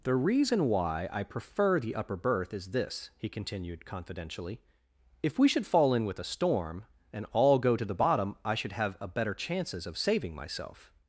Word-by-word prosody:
The 130 0 +2
reason 215 - +3
why 90 -4 0
I 100 - -3
prefer 190 - +1
the 115 -4 -5
upper 105 -2 -4
berth 95 -2 -1
is 95 -2 -8
this," - - -3
he 110 - -6
continued 90 -6 -8
confidentially; 90 -3 -9 0.6
"if 155 - -1
we 275 +2 +9
should 270 -7 +1
fall 150 -7 +6
in 115 -2 +2
with 95 -2 -5
a 90 - -8
storm, 95 - -1 0.3
and - - -7
all 140 -1 +7
go 125 -2 +4
to 115 - -3
the 100 -2 -5
bottom, 100 +3 +2
I 105 -1 0
should 105 -2 -3
have 100 -3 -2
a 100 - -8
better 105 +2 -2
chances 160 - -4
of 85 -1 -8
saving 205 - +1
myself. 75 0 -10
105 Hz, 195 wpm, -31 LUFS, 90-140 Hz, 0.6 s, we